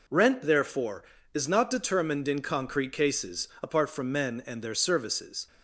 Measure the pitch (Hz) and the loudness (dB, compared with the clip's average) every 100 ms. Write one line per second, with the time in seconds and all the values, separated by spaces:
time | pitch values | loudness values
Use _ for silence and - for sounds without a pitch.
0 | _ 151 233 262 147 147 131 139 117 95 | _ 4 4 4 4 4 4 -2 -2 -6
1 | - - _ 151 135 202 254 254 - 190 | -14 -20 _ -6 2 2 4 0 0 0
2 | 160 143 139 143 - 147 131 143 131 - | 0 -2 -2 -2 -2 -4 -2 -2 -2 0
3 | 147 139 - 90 - - - 160 143 - | 0 0 -6 -8 -10 -10 -2 0 0 -2
4 | 127 143 131 117 131 117 113 107 - 165 | -2 -2 -2 -4 -8 -8 -6 -2 2 0
5 | 110 - - - - _ | 0 -6 -6 -12 -14 _